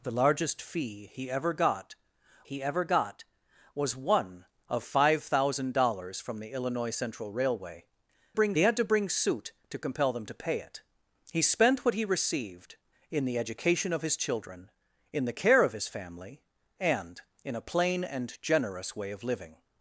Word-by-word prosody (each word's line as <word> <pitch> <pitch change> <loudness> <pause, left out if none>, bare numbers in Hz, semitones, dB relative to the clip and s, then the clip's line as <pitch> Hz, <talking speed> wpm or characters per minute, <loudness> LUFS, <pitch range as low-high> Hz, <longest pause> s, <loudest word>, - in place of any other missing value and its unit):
The 125 - -5
largest 145 +6 +3
fee 105 - -7
he 130 -1 -8
ever 135 +6 -1
got - - 0 0.5
he 140 0 -8
ever 160 +6 -1
got - - 0 0.5
was 140 -4 -1
one 95 -8 0 0.2
of - - -3
five 150 +2 +4
thousand 135 -1 +1
dollars 105 -9 0
from 120 -3 -8
the 110 0 -11
Illinois 125 -3 -3
Central 110 -3 -4
Railway, 130 +3 -3 0.5
bring 210 -5 +2
he 155 - +5
had 220 +3 +5
to 235 - +3
bring 215 -3 +2
suit - - +1 0.2
to - - -7
compel 135 0 0
them 120 -3 -8
to - - -10
pay - - -3
it. - - -14 0.5
He 165 - 0
spent 245 +9 +6
what 240 - +4
he 220 +2 -1
received 115 - -1 0.3
in 150 -3 -1
the 125 -2 -1
education 170 - 0
of 165 - -2
his 155 -1 +1
children, 95 - -5 0.4
in 145 -3 -2
the 120 - -2
care - - +7
of - - +3
his - - -2
family, 90 +1 -12 0.4
and 85 +1 -1 0.2
in 135 -4 -5
a 115 - -7
plain 180 +1 0
and 130 -8 -6
generous 95 - 0
way 100 -2 -7
of 105 +2 -10
living. 95 -10 -5
130 Hz, 175 wpm, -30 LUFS, 110-160 Hz, 0.5 s, care